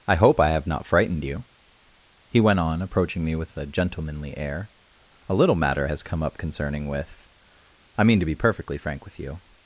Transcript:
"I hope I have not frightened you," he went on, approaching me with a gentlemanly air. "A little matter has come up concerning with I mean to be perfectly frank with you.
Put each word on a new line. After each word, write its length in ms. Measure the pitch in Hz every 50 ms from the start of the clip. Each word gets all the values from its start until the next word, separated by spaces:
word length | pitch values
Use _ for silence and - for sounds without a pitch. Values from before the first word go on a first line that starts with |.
| _
"I 80 | - 95
hope 240 | 85 107 131 151 -
I 100 | 80 78
have 160 | 80 80 73
not 200 | 80 78 - -
frightened 380 | - - 87 104 - 90 76 67
you," 200 | 69 69 - 127 _ _ _ _ _ _ _ _ _ _ _ _ _ _ _ _ _
he 100 | - 117
went 180 | 107 107 101 92
on, 220 | 82 80 80 82
approaching 420 | 92 92 - 95 90 82 - 90 80
me 120 | 80 80
with 200 | 80 82 - -
a 80 | - 73
gentlemanly 720 | 71 73 - 90 90 - - 78 78 76 73 73 71 69
air. 320 | - 76 71 71 82 101 - _ _ _ _ _ _ _ _ _ _ _ -
"A 60 | 95
little 200 | 101 - - 110
matter 320 | 82 78 69 69 71 69
has 160 | 71 76 73 -
come 200 | - - 80 78
up 140 | 71 -
concerning 500 | - - 78 71 - 76 71 73 73 73
with 400 | 71 71 71 69 - - - - _ _ _ _ _ _ _ _ _ _ _ _ _ _
I 60 | - 104
mean 160 | 113 113 98
to 60 | 87
be 100 | 80 76
perfectly 420 | - - - - - - - 73
frank 280 | 71 - 80 71 69 -
with 140 | - - -
you. 220 | 67 67 71 87 _ _ - _ _